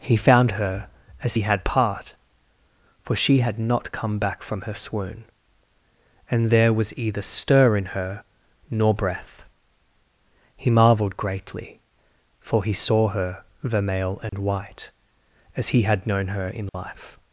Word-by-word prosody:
He 115 -3 +2
found 120 +1 +5
her 100 -1 -5 0.3
as 120 - 0
he 115 -1 +1
had 100 -3 0
part, - - -1 0.9
for - - -3
she 135 -1 +5
had 120 -3 -2
not 120 +2 -2
come 105 -2 -4
back 100 -1 -4
from 105 -3 -6
her 105 -2 -8
swoon, 105 +1 -5 1.1
and 115 -2 +1
there 115 -1 +5
was 110 -1 -1
either 110 -4 -4
stir 130 0 +5
in 95 - -3
her, 95 +2 -7 0.5
nor 110 -1 +2
breath. 95 -3 -6 1.1
He - - -1
marvelled 115 -4 +4
greatly, 95 -1 -8 0.6
for 110 -3 -1
he 105 0 -2
saw 110 +2 +3
her, 95 -3 -5 0.2
vermeil 100 -4 -2
and 105 -3 -8
white, 100 0 -6 0.6
as - - +4
he 120 -3 +3
had 105 -2 0
known 100 -3 -2
her 95 -2 -5
in 110 +1 -8
life. 90 -1 -12
105 Hz, 145 wpm, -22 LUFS, 100-115 Hz, 1.1 s, found